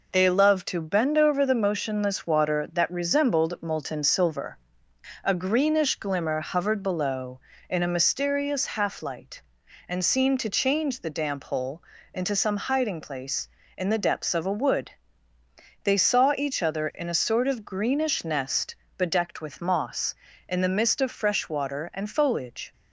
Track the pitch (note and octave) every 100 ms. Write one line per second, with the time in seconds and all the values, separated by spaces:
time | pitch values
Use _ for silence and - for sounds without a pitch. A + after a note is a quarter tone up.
0 | _ F#3 F#3 F#3 G3+ F#3+ - F3 D#3+ G3+
1 | C4 D4+ D4+ C#4 C4+ B3 G3+ G#3 - G#3
2 | G3+ G3 - D#3 D3+ D3+ D3 E3+ E3+ F3
3 | F3 C#4+ C#4 E3 E3 F3 E3 D#3+ - D3+
4 | D3 - F3 D3 - - _ _ _ _
5 | - - - F3+ F#3 A#3 D4+ D#4 C#4+ -
6 | G3 F#3 D#3+ D#3 D#3 F3+ F#3+ G#3+ F#3+ E3+
7 | C#3+ C3 B2+ B2+ _ - - F3+ F3 F3
8 | - - C#4+ C#4+ C#4+ C#4+ - - G3+ -
9 | D3+ C3 C3 - _ _ _ - - F3+
10 | F3+ C4 C4 C4 G#3 - C4 D4+ D4+ -
11 | E3+ D#3 D3+ C#3+ - C3+ B2+ D#3 - -
12 | - F3+ F#3 G3+ A3 G3+ - C4 A#3+ E3+
13 | - C3+ C3+ - - _ _ - F#3+ A3
14 | F3+ B2+ - E3+ F3 G#3 C4+ D#3+ B2 -
15 | _ _ _ _ _ - - _ - G3
16 | - B3 C4+ - C#4+ - E3 D#3 D3+ -
17 | E3+ E3+ - A3+ B3+ B3 G3+ F#3+ A3 C#4+
18 | D#4 - D#3+ D3 C3+ - - - _ -
19 | F3+ F3+ F3 - D3+ - F3 F3 A#2+ -
20 | - - - - - F3+ F#3 F#3+ A3+ -
21 | C4 - G#3 G3+ - D3+ C#3 C#3 E3 -
22 | G#3 - D4 F3 B2+ - - _ _